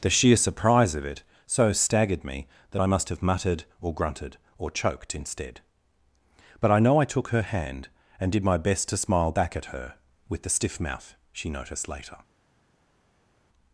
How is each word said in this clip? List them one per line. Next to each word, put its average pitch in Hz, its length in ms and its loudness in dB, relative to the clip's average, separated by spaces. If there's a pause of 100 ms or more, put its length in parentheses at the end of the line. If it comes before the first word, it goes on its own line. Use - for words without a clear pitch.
The 98 80 0
sheer 120 260 6
surprise 107 600 4
of 71 80 -6
it 71 200 -10 (220)
so 110 280 2
staggered 101 500 2
me 67 240 -10 (240)
that 101 100 0
I 95 60 4
must 95 240 2
have 87 140 -6
muttered 90 420 0 (160)
or 85 120 -4
grunted 76 440 -6 (220)
or 80 100 -6
choked - 460 -4
instead. 71 460 -10 (1000)
But 110 100 4
I 104 80 6
know 131 220 6
I 139 40 4
took - 240 -4
her 117 120 2
hand 67 480 -6 (300)
and 92 120 0
did 101 120 0
my 92 160 2
best 95 300 0
to 104 80 -2
smile 85 340 2
back 85 260 -2
at - 160 -10
her 65 220 -12 (320)
with - 160 -8
the 92 60 -8
stiff - 320 -2
mouth 69 340 -8 (160)
she - 180 -10
noticed 71 380 -8
later. 71 300 -14 (1600)